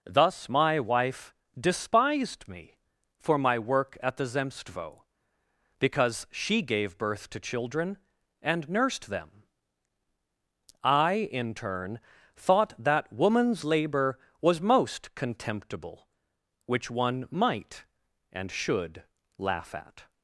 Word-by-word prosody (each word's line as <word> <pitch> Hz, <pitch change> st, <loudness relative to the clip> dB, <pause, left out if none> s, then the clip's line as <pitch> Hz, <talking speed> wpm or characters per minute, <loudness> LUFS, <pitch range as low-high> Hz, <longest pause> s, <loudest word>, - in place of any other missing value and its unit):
"Thus -, -, +4 dB
my 155 Hz, 0 st, +4 dB
wife 125 Hz, 0 st, 0 dB, 0.3 s
despised 230 Hz, -, +2 dB
me 85 Hz, -4 st, -17 dB, 0.4 s
for 155 Hz, -, +3 dB
my 125 Hz, -4 st, +3 dB
work 135 Hz, +4 st, 0 dB
at 130 Hz, 0 st, -2 dB
the 140 Hz, -, -2 dB
Zemstvo, 135 Hz, +1 st, -6 dB, 0.7 s
because 120 Hz, -6 st, +1 dB
she 220 Hz, +3 st, +1 dB
gave 105 Hz, -, -1 dB
birth 105 Hz, -1 st, -4 dB
to -, -, -10 dB
children 150 Hz, +11 st, -4 dB, 0.4 s
and 165 Hz, +1 st, -1 dB
nursed 225 Hz, -, +1 dB
them. 100 Hz, 0 st, -9 dB, 1.4 s
I, 175 Hz, +9 st, +4 dB
in 120 Hz, -3 st, -3 dB
turn, 95 Hz, 0 st, -7 dB, 0.4 s
thought 200 Hz, +4 st, +4 dB
that 145 Hz, -2 st, +1 dB
woman's 215 Hz, -, +3 dB
labor 145 Hz, -4 st, +1 dB, 0.2 s
was 170 Hz, +1 st, +3 dB
most 245 Hz, +3 st, +2 dB
contemptible, 115 Hz, -5 st, -8 dB, 0.6 s
which 125 Hz, +1 st, -2 dB
one 125 Hz, +1 st, -1 dB
might -, -, -1 dB, 0.5 s
and 95 Hz, +1 st, -7 dB
should 85 Hz, -1 st, -3 dB, 0.3 s
laugh -, -, -4 dB
at. -, -, -13 dB
135 Hz, 110 wpm, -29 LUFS, 115-165 Hz, 1.4 s, Thus